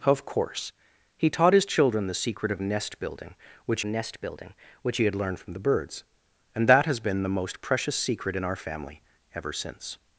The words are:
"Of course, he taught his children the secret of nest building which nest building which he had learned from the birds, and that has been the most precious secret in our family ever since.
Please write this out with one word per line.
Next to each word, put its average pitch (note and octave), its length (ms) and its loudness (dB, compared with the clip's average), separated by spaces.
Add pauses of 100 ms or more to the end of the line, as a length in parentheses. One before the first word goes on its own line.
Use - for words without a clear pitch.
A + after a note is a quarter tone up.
"Of C#3 220 4
course, - 460 -4 (440)
he - 140 2
taught F3 240 6
his G3 120 6
children A2 420 2
the F#2 60 -2
secret G#2 380 -2
of F#2 80 -2
nest G2+ 400 -2
building F2 360 -8 (300)
which A2+ 180 -2
nest A2 380 -4
building F2+ 340 -10 (280)
which B2 160 -2
he A#2 60 4
had G2+ 100 2
learned F#2+ 260 -2
from - 140 -10
the F2 40 -6
birds, G2+ 460 -2 (520)
and A2+ 120 4
that C3 180 8
has C#3 140 -2
been G2 240 -2
the F#2+ 60 0
most F#2+ 320 -2
precious - 340 0
secret G2+ 400 -2
in F#2 80 -2
our F#2 140 -2
family D2+ 440 -8 (320)
ever D2+ 200 -6
since. - 440 -10 (220)